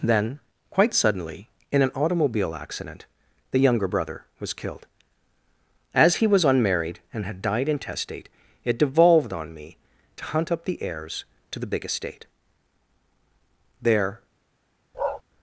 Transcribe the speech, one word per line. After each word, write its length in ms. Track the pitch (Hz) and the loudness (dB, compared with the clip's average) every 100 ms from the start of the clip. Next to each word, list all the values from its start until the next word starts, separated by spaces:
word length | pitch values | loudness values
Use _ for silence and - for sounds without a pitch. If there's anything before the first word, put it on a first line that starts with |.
Then, 380 | 113 110 110 143 _ _ _ | 2 2 0 -8 _ _ _
quite 240 | - 220 | 2 2
suddenly, 560 | - 113 101 80 80 104 _ _ | 4 2 0 -6 -10 -16 _ _
in 100 | 139 | 2
an 100 | 135 | 2
automobile 600 | 139 156 175 143 107 90 | 0 -2 0 0 0 -2
accident, 500 | 78 76 - 80 78 - _ _ _ _ | -4 -10 -10 -10 -12 -18 _ _ _ _
the 80 | 135 | 2
younger 280 | 135 120 95 | 4 4 0
brother 380 | 98 80 80 _ _ | -2 -2 -8 _ _
was 140 | 104 | -10
killed. 320 | - 98 76 - _ _ _ _ _ _ _ _ _ _ | -8 -8 -10 -18 _ _ _ _ _ _ _ _ _ _
As 220 | 127 156 - | 4 4 4
he 100 | 220 | 2
was 200 | 196 160 | 4 4
unmarried 540 | 131 107 90 82 90 _ | 4 4 0 -2 -8 _
and 140 | 113 95 | -8 -6
had 160 | 92 | -4
died 260 | 98 110 139 | -2 -2 -2
intestate, 600 | 151 - - - 73 - _ _ _ | -4 -6 -10 -8 -10 -12 _ _ _
it 140 | 123 117 | -4 2
devolved 560 | 143 147 170 165 120 | 2 6 6 6 2
on 200 | 87 80 | -6 -8
me 220 | 80 78 - _ _ _ - | -10 -16 -18 _ _ _ -14
to 80 | |
hunt 280 | - 156 160 | -4 -4 -2
up 120 | 165 | -4
the 180 | - - | -4 -4
heirs 420 | 95 80 78 - - _ _ | -6 -6 -10 -14 -14 _ _
to 80 | - | -10
the 60 | 113 | -6
big 180 | 95 | -6
estate. 420 | - - 80 - - _ _ _ _ _ _ _ _ _ _ _ _ _ _ _ | -6 -8 -8 -12 -20 _ _ _ _ _ _ _ _ _ _ _ _ _ _ _
There 380 | 117 110 98 107 _ _ _ _ _ _ _ - - - _ _ | 2 2 2 -4 _ _ _ _ _ _ _ -6 -6 -6 _ _